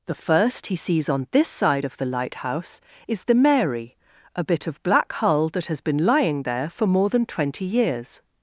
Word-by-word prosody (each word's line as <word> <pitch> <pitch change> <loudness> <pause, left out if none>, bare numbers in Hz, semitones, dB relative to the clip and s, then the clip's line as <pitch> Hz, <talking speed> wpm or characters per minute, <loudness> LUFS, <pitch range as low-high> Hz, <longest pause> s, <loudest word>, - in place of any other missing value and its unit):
The 165 - -4
first 205 - +1
he 195 - -2
sees 165 -3 -1
on 135 -2 -1
this 300 +5 +4
side 140 0 +1
of 135 - -6
the 135 - -3
lighthouse 125 +4 -5 0.3
is 225 -5 -4
the 240 - +4
Mary, 215 - +2 0.4
a 175 - -3
bit 170 -2 -1
of 160 -1 -7
black 190 - +3
hull 155 0 +2
that 180 0 -4
has 160 -4 -4
been 150 +1 0
lying 145 -6 +2
there 125 +4 -3
for 220 +5 -2
more 190 +2 +3
than 235 +1 +1
twenty 150 +2 -3
years. 185 - -2
160 Hz, 200 wpm, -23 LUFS, 140-200 Hz, 0.4 s, this